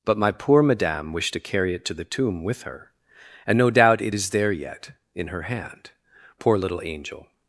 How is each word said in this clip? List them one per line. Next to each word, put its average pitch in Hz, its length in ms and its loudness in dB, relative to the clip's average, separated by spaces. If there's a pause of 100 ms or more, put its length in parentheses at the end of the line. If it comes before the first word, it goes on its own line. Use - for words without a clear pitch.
But 104 120 2
my 104 140 2
poor 147 320 4
madame 80 500 0
wished 85 200 -6
to - 60 -6
carry 92 340 -2
it 87 120 -10
to - 80 -6
the 82 100 -10
tomb 95 400 -4
with 107 200 -6
her, - 280 -14 (540)
and 104 120 2
no 123 120 4
doubt 113 320 6
it 104 140 -4
is 101 160 -4
there 104 220 0
yet - 400 -10 (220)
in 87 140 -8
her 90 160 -8
hand, - 480 -10 (460)
poor 110 200 4
little 90 240 -4
angel. 76 460 -12 (200)